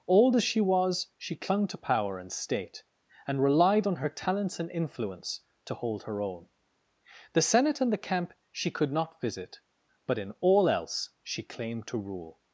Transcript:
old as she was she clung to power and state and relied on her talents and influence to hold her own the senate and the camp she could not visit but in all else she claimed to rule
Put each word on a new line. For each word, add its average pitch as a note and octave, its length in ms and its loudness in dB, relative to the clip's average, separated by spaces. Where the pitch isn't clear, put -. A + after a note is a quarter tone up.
old A3+ 280 8
as A#3+ 100 4
she - 160 0
was F#3 480 2
she - 180 -8
clung G3+ 320 0
to - 100 -8
power G#2 400 -2
and F#2 140 -10
state - 520 -6
and C3+ 160 -2
relied F3 440 4
on F#3 100 0
her C3+ 120 -4
talents G3 500 -4
and E3+ 120 -4
influence A2+ 720 -6
to - 80 -6
hold A2 300 -6
her G#2 160 -6
own F2+ 260 -4
the D#3+ 80 6
senate C#4+ 380 2
and B3 120 2
the G3+ 60 0
camp F3+ 340 -4
she - 200 -4
could C#3 220 0
not D#3+ 280 -2
visit G2+ 400 -6
but B2 120 0
in G2+ 220 -8
all F#3+ 280 4
else F2+ 420 -2
she - 200 -8
claimed A2+ 460 -8
to A#2+ 100 -4
rule F#2 420 -8